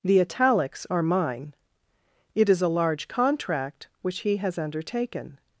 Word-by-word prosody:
The 195 0 +6
italics['') 190 - +2
are 175 -2 +1
mine. 150 -5 -1 0.8
It 220 -1 +4
is 185 -2 +5
a 170 -2 +2
large 165 -3 0
contract 180 - -1
which 185 0 -4
he 205 -2 +1
has 190 -3 -3
undertaken. 160 - -5
180 Hz, 140 wpm, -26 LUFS, 155-205 Hz, 0.8 s, The